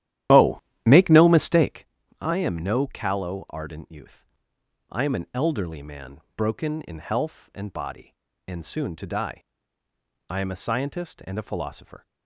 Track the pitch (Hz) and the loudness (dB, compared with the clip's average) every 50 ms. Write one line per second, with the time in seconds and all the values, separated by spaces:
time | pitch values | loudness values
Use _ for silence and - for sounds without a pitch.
0 | _ _ _ _ _ - 131 139 95 64 - - _ _ _ _ _ 113 131 175 | _ _ _ _ _ 6 8 8 8 6 0 -6 _ _ _ _ _ 8 8 8
1 | 190 - 156 156 170 170 170 156 - - - 170 135 - _ - - _ _ _ | 8 8 8 8 10 8 6 6 4 4 4 2 2 2 _ -16 -20 _ _ _
2 | _ _ _ _ - 156 165 190 185 123 87 82 82 95 107 127 143 135 - - | _ _ _ _ -8 -6 -4 -4 -2 -4 -4 -2 -2 -2 -2 -2 -2 -4 -8 -8
3 | - 98 98 101 95 87 95 98 - - - 80 78 76 78 78 - _ 80 73 | -4 -4 -4 -4 -4 -6 -8 -8 -10 -12 -10 -10 -10 -10 -10 -14 -14 _ -16 -18
4 | - - - _ _ _ _ _ _ _ _ _ _ _ _ _ _ _ - 104 | -18 -20 -20 _ _ _ _ _ _ _ _ _ _ _ _ _ _ _ -6 -4
5 | 131 147 127 92 80 _ - 123 139 170 151 110 90 82 80 73 71 76 73 71 | -2 -2 -2 -4 -6 _ -6 -2 -2 -2 -2 -2 -6 -6 -8 -10 -12 -12 -14 -14
6 | 67 64 69 73 _ _ _ - 110 110 110 - 160 151 151 156 - - 82 78 | -14 -16 -18 -20 _ _ _ -4 -2 -2 -2 -4 -6 -6 -6 -8 -8 -10 -12 -12
7 | - - 107 120 147 156 - - - _ _ - 101 101 _ 80 71 69 67 - | -8 -4 -4 -4 -4 -4 -8 -18 -20 _ _ -10 -10 -8 _ -8 -10 -10 -10 -14
8 | - _ _ _ _ _ _ _ _ - 90 85 85 - - 151 147 101 82 - | -20 _ _ _ _ _ _ _ _ -10 -10 -10 -10 -8 -6 -6 -6 -6 -6 -10
9 | 101 85 98 104 110 78 - - _ _ _ _ _ _ _ _ _ _ _ _ | -10 -8 -6 -6 -6 -8 -10 -14 _ _ _ _ _ _ _ _ _ _ _ _
10 | _ _ _ _ _ _ 92 95 98 95 92 - - - 113 123 139 143 - 175 | _ _ _ _ _ _ -6 -4 -4 -4 -4 -6 -4 -4 -2 -2 -4 -6 -6 -8
11 | 175 - - - - - 95 98 104 - 104 87 76 71 - - - _ - - | -10 -10 -14 -16 -12 -8 -8 -8 -6 -6 -6 -6 -6 -8 -8 -14 -20 _ -20 -20
12 | _ _ _ _ _ | _ _ _ _ _